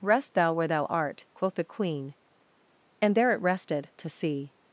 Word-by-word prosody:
"'Rest 220 +9 +3
thou 170 -3 +5
where 165 0 +1
thou 155 -3 +1
art,' 160 -4 -2
quoth 190 0 -1
the 170 - -2
Queen, 150 -6 -5 0.9
and 210 -1 +6
there 235 +3 +6
it - - -2
rested, 180 -5 -1
to 165 - -9
see. 145 -3 -4
165 Hz, 180 wpm, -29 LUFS, 150-190 Hz, 0.9 s, and